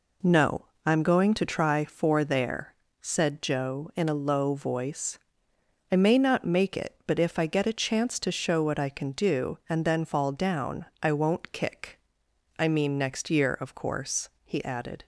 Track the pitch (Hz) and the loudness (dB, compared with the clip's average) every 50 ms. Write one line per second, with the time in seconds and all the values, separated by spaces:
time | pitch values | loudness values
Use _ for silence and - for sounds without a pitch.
0 | _ _ _ _ - 180 175 160 143 - - - - _ _ _ _ 156 160 156 | _ _ _ _ 2 4 6 6 6 4 0 -4 -10 _ _ _ _ 2 2 4
1 | 151 180 175 180 190 208 214 - 175 - - - 160 156 147 151 151 - - - | 4 4 4 4 4 2 2 0 -2 -4 0 0 0 2 2 0 -2 -4 -4 0
2 | - 160 151 151 151 143 139 131 123 - - - - - _ _ _ _ _ _ | 2 2 4 2 2 2 0 0 0 -2 -4 -8 -10 -14 _ _ _ _ _ _
3 | - - - - 165 147 143 - - - 143 131 131 131 131 139 151 - _ - | -10 -4 0 0 0 0 0 -4 -4 -2 -2 -2 -2 -4 -4 -6 -8 -8 _ -2
4 | 165 156 151 147 143 143 143 139 139 143 143 139 - 131 127 123 127 139 160 - | 0 0 0 0 0 0 2 2 2 0 -2 -2 -2 -4 -2 -2 -4 -6 -6 -6
5 | - - - - _ _ _ _ _ _ _ _ _ _ _ _ _ _ 185 185 | -8 -10 -10 -12 _ _ _ _ _ _ _ _ _ _ _ _ _ _ 4 4
6 | 190 208 240 269 269 269 262 - - - 170 180 196 190 - - - - _ _ | 6 6 6 6 4 4 2 0 0 0 2 2 2 0 -2 -8 -8 -8 _ _
7 | _ - 156 151 170 170 - - 165 156 - 190 202 220 220 - - - 226 220 | _ -2 2 2 2 0 0 -2 -2 0 0 0 0 0 -2 -2 -2 -2 0 0
8 | 233 247 - - - 185 175 - - - 170 160 156 151 147 151 143 139 - - | 0 -2 -4 -4 -4 -4 -4 -2 -2 0 2 2 2 0 0 -2 -2 -4 -4 -6
9 | - 139 135 - 208 196 156 127 131 - 165 _ _ - 165 160 160 165 160 160 | -6 -6 -4 0 0 2 2 0 -2 -4 -6 _ _ -4 -2 0 2 2 0 0
10 | 160 - - 147 139 139 143 - 185 190 180 147 123 123 - - - - _ _ | -2 -2 -2 0 0 -2 -2 -2 -2 -2 -2 -2 -4 -6 -8 -10 -12 -14 _ _
11 | - 160 151 147 156 156 170 - - - - - 175 - - _ - - - _ | -2 0 0 2 0 0 0 -2 -6 -14 -6 -6 -6 -6 -6 _ -18 -18 -18 _
12 | _ _ _ _ _ _ _ _ _ _ _ - 165 160 156 151 147 143 143 139 | _ _ _ _ _ _ _ _ _ _ _ -2 0 0 2 2 0 0 0 -2
13 | 139 131 131 - - - 170 147 139 127 - - 139 - - - - - - - | -2 -4 -4 -8 -4 0 2 2 2 2 0 -4 -8 -12 -10 -8 -6 -4 -4 -4
14 | 131 - - - - - _ _ _ _ - 151 - 143 127 120 120 131 - - | -6 -6 -6 -6 -6 -8 _ _ _ _ -8 -6 -6 -4 -6 -6 -8 -10 -12 -12
15 | - | -14